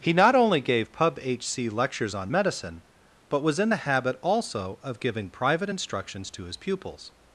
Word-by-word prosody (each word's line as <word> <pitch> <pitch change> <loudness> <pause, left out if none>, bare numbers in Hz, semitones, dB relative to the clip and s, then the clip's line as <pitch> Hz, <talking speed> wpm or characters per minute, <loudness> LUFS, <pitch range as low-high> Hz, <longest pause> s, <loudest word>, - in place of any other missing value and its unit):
He 170 - +2
not 195 +8 +8
only 225 - +6
gave 115 -3 +1
pubhc 125 -5 -1
lectures 115 -2 -2
on 95 -1 -6
medicine, 155 - -1 0.4
but 145 +1 -1
was 160 +3 +1
in 215 +2 +3
the 220 -9 0
habit 130 -2 +1
also 160 - -2
of 130 -5 -8
giving 110 -7 -4
private 165 - 0
instructions 100 - -6
to 95 - -12
his 90 +1 -10
pupils. 190 -1 -7
130 Hz, 170 wpm, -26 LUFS, -, 0.4 s, not